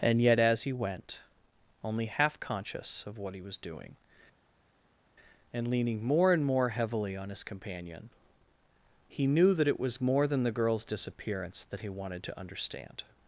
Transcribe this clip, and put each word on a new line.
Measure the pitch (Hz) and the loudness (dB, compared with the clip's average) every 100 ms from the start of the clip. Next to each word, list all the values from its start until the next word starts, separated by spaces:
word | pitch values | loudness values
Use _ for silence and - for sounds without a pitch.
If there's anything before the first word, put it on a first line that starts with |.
And | 117 117 | 4 6
yet | 120 117 | 6 8
as | 113 113 | 6 4
he | 139 | 0
went, | 127 101 92 - - - _ _ _ _ _ | -2 -4 -4 -10 -16 -16 _ _ _ _ _
only | 110 110 110 | -4 -2 -2
half | - 147 - | 2 0 0
conscious | - 104 - - - - | -4 -4 -4 -8 -8 -10
of | 107 113 | -10 -8
what | 98 | -8
he | 95 | -8
was | 95 92 | -10 -10
doing, | 90 78 50 - _ _ - _ _ _ _ _ _ _ _ _ - _ _ | -10 -10 -12 -18 _ _ -20 _ _ _ _ _ _ _ _ _ -20 _ _
and | 120 120 | -4 0
leaning | 123 120 110 | 2 2 0
more | 117 151 185 | 0 4 4
and | 170 | 4
more | 143 131 123 | 4 2 2
heavily | 110 113 117 101 | 0 0 0 -2
on | 95 98 | -4 -6
his | 98 | -8
companion, | - 95 107 90 87 82 117 _ _ _ _ _ _ _ _ _ _ | -8 -10 -8 -8 -10 -12 -16 _ _ _ _ _ _ _ _ _ _
he | - 135 | -2 2
knew | 147 190 | 6 6
that | 175 147 | 6 2
it | - | 2
was | 127 113 | -2 0
more | 127 135 143 | 2 4 2
than | 139 | 2
the | 120 | 0
girl's | 113 113 110 | 2 2 2
disappearance | - 107 - - - 98 92 - - | -2 -4 -4 -6 -6 -4 -4 -8 -8
that | - | -8
he | 104 | -6
wanted | 95 95 90 | -6 -6 -6
to | - - | -8 -10
understand. | 92 - - 69 - - - _ | -10 -8 -8 -8 -10 -14 -14 _